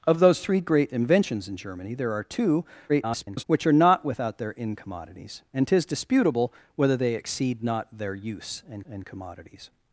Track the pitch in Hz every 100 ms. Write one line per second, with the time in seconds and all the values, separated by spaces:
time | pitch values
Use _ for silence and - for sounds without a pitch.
0 | - 165 180 170 - 190 170 151 147 127
1 | 120 190 196 107 95 95 101 90 95 123
2 | 120 104 101 - 220 151 - - - 147
3 | 113 117 - 98 - 160 165 151 175 180
4 | 147 123 113 - 107 110 113 104 101 87
5 | 82 90 98 - _ 135 135 190 - 147
6 | - 262 190 120 123 - _ - 139 127
7 | 123 113 - - 131 117 117 113 - 110
8 | 104 98 107 101 - - 170 107 151 101
9 | 92 98 92 90 - 101 - _ _